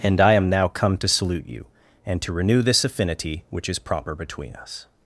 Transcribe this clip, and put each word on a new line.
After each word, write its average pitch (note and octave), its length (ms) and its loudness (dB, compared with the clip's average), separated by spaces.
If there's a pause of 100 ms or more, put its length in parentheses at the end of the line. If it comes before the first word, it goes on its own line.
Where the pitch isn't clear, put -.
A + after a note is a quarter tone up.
And G2 160 4
I G2+ 140 8
am G2 160 4
now F#2 180 2
come G2 300 0
to G2 100 -2
salute F2+ 400 -2
you, A1+ 200 -12 (380)
and F2+ 160 -4
to - 100 -8
renew G2 300 2
this A#2+ 220 2
affinity E2 680 -4
which F#2+ 200 -6
is F2+ 100 -4
proper D#2 360 -6
between D2+ 400 -10
us." - 320 -16 (180)